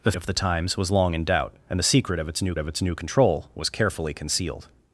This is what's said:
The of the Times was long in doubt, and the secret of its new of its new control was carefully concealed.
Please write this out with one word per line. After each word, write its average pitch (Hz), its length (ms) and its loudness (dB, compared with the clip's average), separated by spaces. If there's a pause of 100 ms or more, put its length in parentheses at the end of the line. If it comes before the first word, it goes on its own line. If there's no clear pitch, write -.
The 110 120 4
of 87 100 -6
the 98 60 -2
Times 87 460 0
was 95 120 0
long 92 240 4
in 80 120 0
doubt, 78 260 2 (160)
and 92 100 -2
the 87 60 0
secret 98 340 2
of 80 120 -4
its 85 120 -6
new 92 160 -2
of 76 120 -4
its 85 120 -6
new 90 120 0
control 85 600 2
was 80 160 -6
carefully 82 440 -2
concealed. - 560 -6 (240)